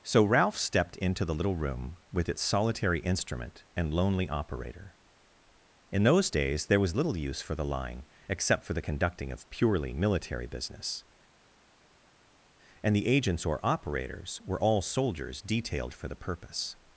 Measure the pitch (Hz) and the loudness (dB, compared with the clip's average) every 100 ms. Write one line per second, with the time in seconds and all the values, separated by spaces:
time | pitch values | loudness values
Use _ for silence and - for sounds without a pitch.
0 | - 117 104 123 208 - - 95 87 - | 4 6 6 6 4 0 0 0 0 0
1 | 92 92 85 78 95 90 73 64 64 82 | -2 0 0 0 0 0 -2 -4 -8 -10
2 | _ 90 85 - - 101 113 110 98 82 | _ 0 0 -2 0 2 2 2 0 2
3 | 90 92 - 64 60 - - - 82 80 | 0 0 -2 -6 -8 -12 -8 -2 0 2
4 | 98 95 85 73 73 62 58 87 95 _ | 2 2 0 -4 -4 -8 -8 -12 -18 _
5 | _ _ _ _ _ _ _ _ _ 98 | _ _ _ _ _ _ _ _ _ 4
6 | 107 180 190 78 67 73 - 101 95 90 | 6 6 4 0 0 -2 2 4 4 2
7 | 165 92 71 67 - 73 73 67 62 60 | 0 -2 -4 -6 -6 -4 -2 -4 -6 -10
8 | - - - 98 - 104 - 82 - 73 | -14 -20 -8 -4 0 0 0 -4 -2 0
9 | 87 - 67 64 - - 117 92 67 67 | 0 -2 -8 -8 -12 0 2 2 -2 0
10 | 104 92 - 62 60 65 - - - - | 2 2 -2 -8 -6 -8 -10 -10 -10 -10
11 | - _ _ _ _ _ _ _ _ _ | -14 _ _ _ _ _ _ _ _ _
12 | _ _ _ _ _ _ - - 104 104 | _ _ _ _ _ _ -20 -2 2 4
13 | 107 139 127 85 85 76 113 110 - 71 | 4 4 4 0 0 0 0 0 -2 -4
14 | 65 - 90 - - 92 107 107 - - | -4 -10 -12 -12 -6 0 2 2 0 -2
15 | 131 80 65 69 98 113 - 76 62 - | -2 -2 -8 -10 -4 -2 -2 -4 -6 -8
16 | - - - 85 - - - - _ | -10 -8 -8 -8 -8 -10 -10 -12 _